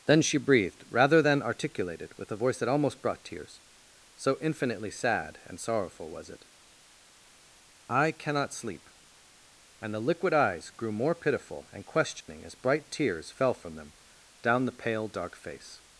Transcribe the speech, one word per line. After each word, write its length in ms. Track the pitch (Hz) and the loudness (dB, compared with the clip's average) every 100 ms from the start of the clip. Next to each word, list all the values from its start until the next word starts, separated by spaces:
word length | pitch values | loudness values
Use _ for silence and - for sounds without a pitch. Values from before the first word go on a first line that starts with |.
| - | 6
Then 140 | 156 | 6
she 160 | 147 147 | 6 0
breathed, 480 | 120 131 90 - - | 6 6 4 -4 -2
rather 320 | 117 139 160 | 4 6 6
than 240 | 147 143 | 6 2
articulated, 720 | 113 - 151 - 92 80 - - | 0 -4 -6 -4 -4 -6 -12 -12
with 140 | 101 | -10
a 60 | 104 | 0
voice 220 | 127 120 | 0 0
that 100 | 117 | 0
almost 340 | 147 139 - | 2 2 0
brought 220 | 117 90 | -4 -4
tears, 360 | - 85 - - - - - - - | -10 -14 -14 -18 -20 -20 -20 -20 -20
so 240 | - 139 135 | -4 -2 0
infinitely 500 | 156 147 131 101 107 | -2 -2 -4 -4 -8
sad 480 | - 123 101 78 76 | -4 0 0 -4 -14
and 140 | - 87 | -16 -10
sorrowful 500 | - 113 85 - 80 | -2 -2 -2 -8 -12
was 220 | 80 80 | -10 -14
it, 140 | - - - - - - - - - - - - - - - - | -18 -20 -20 -20 -20 -20 -20 -20 -20 -20 -20 -20 -20 -20 -20 -2
"I 240 | 123 160 | 2 2
cannot 400 | 151 151 147 135 | 0 -4 -2 -2
sleep!" 380 | - 117 80 - - - - - - - - - - | -6 -8 -10 -16 -20 -20 -20 -20 -20 -20 -20 -20 -12
and 140 | 107 | -6
the 120 | 107 120 | -2 -2
liquid 280 | 170 185 | 0 2
eyes 360 | 156 117 85 - | 4 4 2 -10
grew 220 | - 113 | -8 -4
more 220 | 107 139 | 0 0
pitiful 520 | 170 151 123 - 73 - | 0 0 -2 -4 -12 -12
and 140 | 101 - | -14 -2
questioning 580 | 160 151 - - 80 | 0 0 -4 -14 -16
as 100 | 85 | -16
bright 360 | - 127 147 - | -4 0 0 -2
tears 400 | - 135 82 - | -2 0 -2 -8
fell 240 | - 131 | 0 0
from 220 | 110 87 78 | 0 -8 -14
them 180 | 76 - - - - - | -16 -20 -20 -20 -20 -4
down 240 | 117 123 127 | 2 2 2
the 160 | - | -2
pale 260 | 117 110 107 | -4 -2 -4
dark 260 | 98 87 | -6 -8
face. 460 | - - 71 - - - | -10 -14 -14 -16 -20 -20